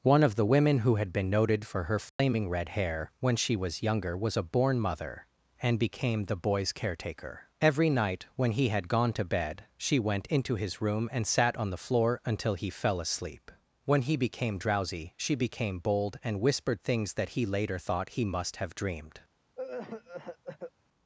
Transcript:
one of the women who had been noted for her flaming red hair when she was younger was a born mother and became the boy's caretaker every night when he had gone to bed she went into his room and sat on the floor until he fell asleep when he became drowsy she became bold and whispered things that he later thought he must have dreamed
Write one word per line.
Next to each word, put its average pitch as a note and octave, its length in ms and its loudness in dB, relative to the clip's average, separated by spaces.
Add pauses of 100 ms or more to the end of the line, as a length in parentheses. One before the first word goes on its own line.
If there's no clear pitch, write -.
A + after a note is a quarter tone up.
one C#3+ 200 8
of A#2 120 4
the G#2+ 120 4
women C#3+ 340 6
who A2+ 160 4
had G2+ 160 0
been F#2+ 180 0
noted G#2+ 380 2
for F#2 160 -4
her G2+ 160 0
flaming A#2 480 0
red F2 220 -2
hair D#2+ 500 -2
when B2+ 160 2
she A2 220 0
was F#2 260 -4
younger G2 340 0
was G#2+ 200 -2
a G2+ 60 0
born B2 360 2
mother F#2 480 -4 (340)
and A#2+ 160 2
became A2 460 0
the G2 140 -2
boy's G2+ 340 0
caretaker - 760 -8 (120)
every D#3 300 4
night G#2+ 360 0 (120)
when B2 160 2
he A#2+ 160 2
had G2 180 0
gone A#2+ 240 2
to G#2 140 -2
bed E2+ 400 -4 (100)
she - 240 0
went G2+ 280 0
into C3+ 280 0
his G2 240 -4
room G#2+ 320 0
and A#2 160 -2
sat A#2+ 300 2
on G#2+ 120 -2
the F#2+ 140 -6
floor A#2+ 400 2
until A2 300 0
he F#2+ 160 -4
fell F#2 320 -2
asleep D#2+ 500 -8 (320)
when C#3 200 2
he D3+ 120 0
became A#2+ 420 -2
drowsy F#2 600 -2
she - 180 -2
became A2 440 -2
bold G2+ 440 0
and G#2+ 160 -2
whispered B2 420 0
things A2+ 340 -2
that G2 200 -4
he B2 100 0
later G2 320 -2
thought F2+ 380 -4
he B2 80 0
must F2+ 320 -2
have F#2 200 -6
dreamed D#2+ 440 -6 (1900)